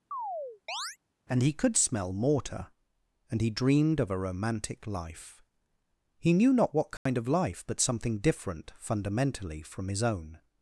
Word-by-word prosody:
And 125 -1 +2
he 150 +4 +4
could 230 - +1
smell 95 -2 +4
mortar. 125 +5 -1 0.6
And 115 - -2
he 115 +1 +2
dreamed 145 +7 +4
of 125 - 0
a 95 - -1
romantic 95 +3 -4
life 85 -5 -10 0.8
he 170 +1 +5
knew 235 +9 +7
not 220 - +4
what 155 0 +1
kind 130 -1 -3
of 125 0 -2
life, 170 +4 +1
but - - -6
something 115 -3 +2
different 100 - -2
fundamentally 100 - -3
from 95 +4 -10
his 100 +3 -2
own. 85 -9 -2
115 Hz, 145 wpm, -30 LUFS, 95-145 Hz, 0.8 s, knew